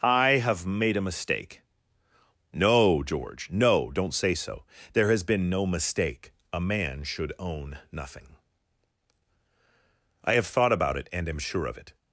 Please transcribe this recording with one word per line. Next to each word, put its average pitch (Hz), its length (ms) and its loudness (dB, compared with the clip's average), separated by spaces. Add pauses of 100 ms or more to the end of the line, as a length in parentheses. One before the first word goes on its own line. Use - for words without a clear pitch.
"I 127 380 4
have 107 260 -2
made 104 320 0
a 101 40 0
mistake." - 600 -6 (880)
"No, 98 520 4
George, - 480 -6
no, 92 400 2
don't 92 220 -2
say 92 200 0
so. - 320 -8 (280)
There 110 180 4
has 107 120 2
been 92 260 0
no 95 180 0
mistake. 82 640 -4 (200)
A 87 80 -4
man 85 440 -4
should 73 360 -6
own 73 400 -8 (120)
nothing. 71 460 -14 (1900)
I 113 120 0
have 117 120 2
thought 123 260 2
about 71 240 0
it 69 140 -8
and 85 180 -4
am 76 120 -6
sure 78 260 -4
of 58 100 -8
it." - 200 -18 (180)